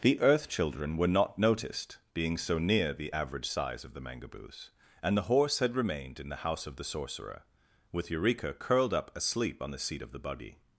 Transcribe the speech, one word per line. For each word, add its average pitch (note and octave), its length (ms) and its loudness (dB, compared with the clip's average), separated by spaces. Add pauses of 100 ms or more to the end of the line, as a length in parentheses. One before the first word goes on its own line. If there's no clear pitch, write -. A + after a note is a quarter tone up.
The C3 180 6
earth D3 300 6
children D2+ 480 0
were F2 100 4
not F#2+ 300 4
noticed, - 600 0 (160)
being E2 200 0
so E2+ 220 0
near F2 340 4
the D2 220 -6
average C#2 380 -4
size B1 340 -4
of B1+ 100 -16
the C#2 60 -10
Mangaboos, A#1 720 -12 (320)
and G2 160 2
the G2 60 2
horse C#3 340 4
had A#2+ 180 0
remained D2 440 -2
in C#2 100 -8
the C#2+ 80 -6
House E2 300 -4
of C#2 80 -10
the C#2+ 80 -8
Sorcerer, B1+ 580 -8 (500)
with F2 200 -4
Eureka E2 420 0
curled B2+ 400 2
up D2+ 220 -2
asleep - 480 -2
on C#2+ 100 -6
the C#2 80 -8
seat C#2+ 220 -6
of A#1+ 100 -10
the C2 80 -12
buggy. A#1+ 380 -8 (220)